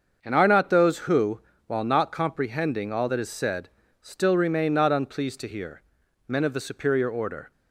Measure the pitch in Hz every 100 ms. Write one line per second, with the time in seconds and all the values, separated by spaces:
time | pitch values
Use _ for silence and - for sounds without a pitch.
0 | _ _ 113 135 196 202 185 180 170 160
1 | - 156 107 113 _ _ _ 113 110 139
2 | 156 - 160 - 123 131 165 110 104 107
3 | 123 123 110 - 120 92 87 _ _ _
4 | - - 190 180 170 160 156 151 151 143
5 | 135 - 139 - 110 107 85 78 _ _
6 | _ _ - 131 151 127 - - 143 135
7 | 123 117 107 85 - _ _